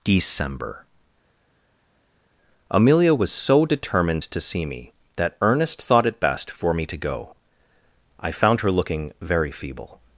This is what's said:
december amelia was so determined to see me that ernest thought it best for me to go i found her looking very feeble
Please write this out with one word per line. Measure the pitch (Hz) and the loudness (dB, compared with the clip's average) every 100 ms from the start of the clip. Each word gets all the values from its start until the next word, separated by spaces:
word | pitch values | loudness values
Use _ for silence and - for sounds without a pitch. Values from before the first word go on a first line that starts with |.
december | - 95 - - 69 65 57 58 _ _ _ _ _ _ _ _ _ _ _ _ _ _ _ _ _ _ _ | 2 2 2 0 -4 -6 -10 -12 _ _ _ _ _ _ _ _ _ _ _ _ _ _ _ _ _ _ _
amelia | 98 120 160 175 | 4 6 6 4
was | 143 95 | 2 0
so | - - 139 160 | -2 2 2 4
determined | 147 - 95 85 80 | -2 0 0 0 -2
to | - 85 | -4 -6
see | - 90 | -4 -4
me | 78 62 - _ _ - | -6 -10 -16 _ _ -6
that | 85 _ | -6 _
ernest | 104 135 160 - | 2 2 0 -6
thought | - 120 117 | 2 2 2
it | - | -2
best | 71 67 - | -2 -2 -10
for | - 85 | -4 -2
me | 82 80 | -2 -4
to | 76 | -6
go | 73 62 - - _ _ _ _ _ _ _ _ | -6 -8 -12 -20 _ _ _ _ _ _ _ _
i | 104 | -10
found | - 107 117 | 0 2 2
her | 104 | 0
looking | 90 85 80 76 - | 0 -2 -6 -6 -12
very | 82 85 78 | -2 -2 -2
feeble | - 71 62 53 - _ | -6 -12 -12 -16 -20 _